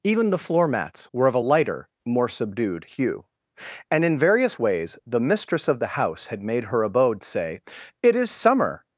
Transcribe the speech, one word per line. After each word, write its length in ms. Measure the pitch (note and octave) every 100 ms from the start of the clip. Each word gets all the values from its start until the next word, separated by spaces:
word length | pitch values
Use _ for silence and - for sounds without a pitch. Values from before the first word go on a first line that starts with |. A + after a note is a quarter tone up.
Even 280 | G3+ A3 A3
the 60 | F3+
floor 300 | - E3+ E3
mats 420 | A#2 D#2 - -
were 140 | A#2+ C3
of 80 |
a 40 | B2
lighter, 520 | A#2+ D3+ C3+ C#2 - _
more 240 | A#2+ A#2+ A#2+
subdued 560 | - A2 G2 A2 E2+
hue, 400 | - - B2 - - _ _ - - - -
and 140 | D#3+
in 120 | E3+ D3+
various 420 | E3 A3+ B3+ -
ways 380 | A2+ F2+ E2 -
the 140 | - A#2+
mistress 480 | B2+ G#3+ - E3 -
of 120 | B2
the 80 | A2+
house 380 | - G#2+ D#2+ -
had 140 | G#2+
made 240 | G#2 A#2+
her 180 | A2+ A#2+
abode 400 | G#2+ A2+ C3 G#2
say," 360 | - - E2 E2 - - - _
It 140 | A#3+
is 160 | A#3 A#3+
summer." 540 | - A3 C4 G#2+ D2 _